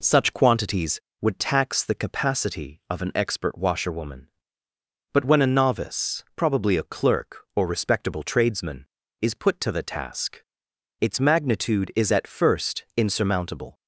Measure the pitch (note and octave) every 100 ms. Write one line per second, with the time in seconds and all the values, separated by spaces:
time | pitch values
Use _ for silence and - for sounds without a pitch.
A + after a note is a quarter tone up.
0 | - D3 - - B2+ A#2 G2+ G2 D#2+ -
1 | _ _ G#2+ G2 - C#3 C3 - - C#3+
2 | G2+ - C#3 C3+ G2+ - C#2+ D#2 _ F2
3 | F2+ - G2+ - F2+ - F#2 E2+ F2+ E2
4 | D2+ C2 C2+ _ _ _ _ _ _ _
5 | _ C#3+ B2+ D3+ C3 C3+ C3 A2 D2 -
6 | - - _ - D#3+ C#3 G2+ F2 - -
7 | C3+ E2+ - - _ - F2+ F2 - A2+
8 | F#2+ D#2 D2 B2+ A#2+ G#2 E2 C2+ - _
9 | _ _ A2+ - G3+ - A#2+ E2 - D#2
10 | C2 - - - _ _ _ _ _ _
11 | A2+ - C3+ D#3+ C#3+ G#2+ - G#2 G2 -
12 | G2+ G#2 - - E3 F2 - - _ -
13 | G#2+ - G2 F#2+ F2 C#2+ B1 _